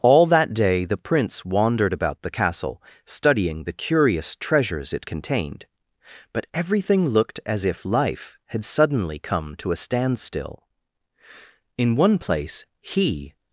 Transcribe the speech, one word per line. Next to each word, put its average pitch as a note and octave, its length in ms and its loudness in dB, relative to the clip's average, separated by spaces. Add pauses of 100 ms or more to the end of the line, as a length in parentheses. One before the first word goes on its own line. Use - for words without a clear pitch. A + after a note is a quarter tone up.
All C#3+ 260 8
that D#3+ 280 2
day F#2 300 2
the F#2+ 120 -2
prince - 480 -2
wandered G#2 480 2
about D#2 300 -4
the - 80 -6
castle, E2+ 500 -4 (240)
studying E2+ 600 0
the F2 120 -8
curious C3+ 580 0
treasures F#2+ 580 -2
it - 140 -8
contained, D#2+ 600 -6 (680)
but - 220 -6
everything F#3+ 560 2
looked G#2+ 360 2
as G#2 200 -2
if F2 200 -2
life G#2 520 -2 (100)
had G#2+ 160 -4
suddenly A2 560 0
come D#2 380 -4
to F2 160 -4
a E2 40 0
standstill. A#2+ 840 -2 (1120)
In A#2+ 200 2
one F#3+ 220 4
place - 460 -4 (160)
he E2 520 -2 (200)